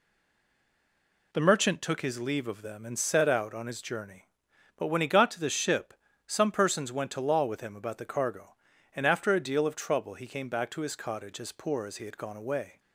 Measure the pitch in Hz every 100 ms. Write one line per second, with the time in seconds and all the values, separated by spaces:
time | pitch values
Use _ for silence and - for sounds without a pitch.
0 | _ _ _ _ _ _ _ _ _ _
1 | _ _ _ 160 160 202 - 160 - 156
2 | 139 120 120 143 120 104 107 107 113 120
3 | - 160 151 123 107 110 117 117 - 120
4 | 101 95 _ _ _ _ _ _ 160 165
5 | 156 190 233 185 151 - - 135 - -
6 | _ _ - - 214 202 190 - 131 127
7 | 135 - 135 160 131 107 113 101 113 110
8 | 117 151 127 98 95 _ _ _ _ -
9 | 139 175 214 190 131 139 151 - - 143
10 | 107 98 127 139 131 117 120 - 147 -
11 | - 110 101 101 113 - 165 135 104 -
12 | 107 - 107 104 113 143 98 - _